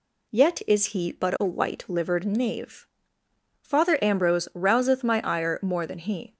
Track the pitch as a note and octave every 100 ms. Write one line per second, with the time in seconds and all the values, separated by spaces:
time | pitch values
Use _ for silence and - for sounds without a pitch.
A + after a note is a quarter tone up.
0 | _ _ _ G#3+ D#4 F4 - G#3 - F#3+
1 | E3+ - F#3 - G3 - - - - E3+
2 | E3 F3 G3 G#3+ A#3+ D3 - - _ _
3 | _ _ _ _ _ _ _ C#4+ E4+ E4
4 | G#3 G3 F3 F3 - F3 F#3+ A#3 B3+ C4
5 | A#3 A3 - E3+ E3 E3 F#3+ F3+ D#3+ E3+
6 | E3+ F#3 -